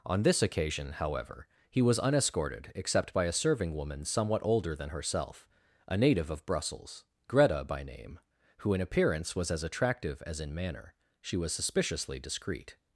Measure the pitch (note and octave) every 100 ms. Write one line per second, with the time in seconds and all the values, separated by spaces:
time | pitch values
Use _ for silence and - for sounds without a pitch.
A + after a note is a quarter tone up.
0 | - F#2+ A#2+ - G#2 - D#2 D2+ C#2+ C#2+
1 | D#2 C#2 - - - _ _ C3 A#2+ A2+
2 | B2 C#3+ - F2+ C#2+ B1+ - - - G2+
3 | - F#2+ F2 - D#3 C#3 F2 D2+ D2 C#2+
4 | D#2+ - G#2+ G#2+ G#2+ A2+ E2+ D2+ D2 D2
5 | - F2 D2 - _ _ _ _ - G2
6 | C3+ G2+ D#2 D#2 - D#2+ - - - -
7 | _ _ - B2+ C#3+ D2 C2 C#2 C2+ A1
8 | G#1 D2 _ _ _ _ G#2 F#2 F#2 -
9 | E3+ D#2+ E2 F#2+ F2 D#2+ D#2+ - B2+ B2
10 | D#2+ C#2+ - D2+ D2 D#2 F2+ - - _
11 | _ _ - F#2+ E2 - - F#3 F3 D#2
12 | - C2+ - - - D2+ - - _